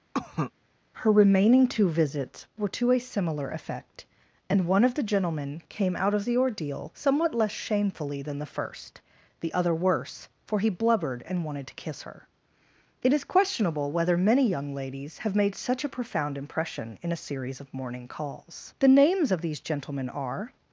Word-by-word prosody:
Her 220 - +4
remaining 210 +5 +7
two 210 -7 +2
visits 150 -5 -2
were 205 -2 -1
to 245 +4 +1
a 255 - +5
similar 170 - -3
effect, - - -9 0.4
and 190 -3 +3
one 195 +5 +4
of 250 0 +3
the 295 - 0
gentlemen 165 -7 -2
came 185 -3 -1
out 200 +2 +1
of 205 - -1
the 240 0 +1
ordeal 170 - -2
somewhat 295 +1 +1
less 220 -3 +2
shamefully 190 -11 -2
than 145 -1 -6
the 150 - -4
first, - - -8 0.4
the 165 - -4
other 175 -2 +2
worse, 185 +2 -1 0.2
for 210 - -1
he 220 +2 +2
blubbered 175 - +1
and 180 -2 -2
wanted 145 -3 -6
to - - -13
kiss 155 - -8
her. - - -15 0.7
It 255 - +4
is 290 -2 +2
questionable 205 - +2
whether 170 +1 +2
many 230 +8 +4
young 145 -7 -3
ladies 135 +2 -8
have 215 -3 -2
made 200 -1 +2
such 255 +3 -2
a 290 - -2
profound 150 - -3
impression 140 -6 -5
in 170 0 -3
a 170 - -2
series 135 -2 -6
of 135 -1 -15
morning 125 -1 -7
calls. 150 +4 -10
The 270 - +5
names 285 +4 +7
of 185 -4 +1
these 155 -5 -4
gentlemen 140 -3 -4
are 140 - -6
180 Hz, 175 wpm, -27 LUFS, 145-225 Hz, 0.7 s, remaining